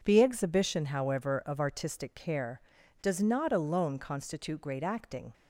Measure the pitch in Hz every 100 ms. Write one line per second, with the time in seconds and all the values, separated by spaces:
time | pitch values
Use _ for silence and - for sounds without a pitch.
0 | - 208 254 247 180 180 190 175 147 143
1 | 135 135 139 135 - 143 143 - 160 -
2 | 139 - - 151 117 131 - - - _
3 | 202 180 208 247 320 196 151 175 165 135
4 | - 139 - 156 - 156 147 135 165 226
5 | - 131 117 -